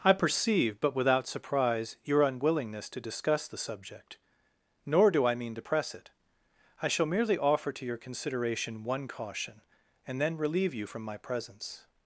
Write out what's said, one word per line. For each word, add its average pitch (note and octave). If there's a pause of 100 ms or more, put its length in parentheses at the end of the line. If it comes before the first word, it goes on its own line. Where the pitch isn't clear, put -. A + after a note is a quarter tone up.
"I F#3+
perceive, D#3+
but C#3
without C3
surprise, B2
your D3
unwillingness C3
to C3
discuss D3
the -
subject; - (680)
nor F3+
do C#3+
I A#2+
mean A#2+
to A2
press D3+
it: - (720)
I D#3
shall D#3+
merely G3
offer C#3+
to -
your A#2+
consideration A#2
one C3
caution, A2 (460)
and C3
then D#3+
relieve D#3+
you G#2
from A2+
my G#2+
presence. - (180)